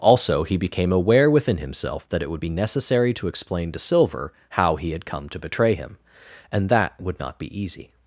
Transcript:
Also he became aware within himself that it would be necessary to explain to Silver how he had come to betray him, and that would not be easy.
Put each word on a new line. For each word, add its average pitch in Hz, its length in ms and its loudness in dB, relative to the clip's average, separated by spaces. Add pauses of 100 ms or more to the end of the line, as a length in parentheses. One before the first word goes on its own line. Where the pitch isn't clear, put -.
Also 95 420 6
he 92 140 0
became 90 340 0
aware 110 380 4
within 139 280 2
himself 69 520 -8
that 82 140 -2
it 71 60 -6
would 80 120 -6
be 82 100 -4
necessary 120 640 0
to 95 140 -6
explain 85 440 -4
to 73 60 -8
Silver 87 540 0 (200)
how 87 240 4
he 80 160 -4
had 78 140 -8
come 71 240 -8
to - 80 -12
betray 104 380 0
him, 67 240 -10 (540)
and 98 160 0
that 107 320 2
would 90 180 -6
not - 200 -10
be - 220 -10
easy. - 300 -8 (180)